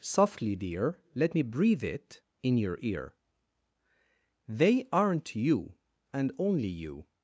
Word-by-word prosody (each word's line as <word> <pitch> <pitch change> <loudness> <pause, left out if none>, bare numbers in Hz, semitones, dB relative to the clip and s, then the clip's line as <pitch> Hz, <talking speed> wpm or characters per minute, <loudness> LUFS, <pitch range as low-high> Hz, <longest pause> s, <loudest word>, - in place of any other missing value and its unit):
Softly, 195 - +2
dear, 95 - -3 0.2
Let 165 +3 +1
me 160 - +3
breathe 180 - +2
it 145 - -7 0.2
in 125 -2 +2
your 95 -6 -1
ear - - -5 1.3
They 230 - +4
aren't 185 - +2
you, 135 +9 +1 0.4
and 135 -1 -1
only 175 - 0
you. 80 -4 -10
140 Hz, 125 wpm, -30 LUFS, -, 1.3 s, They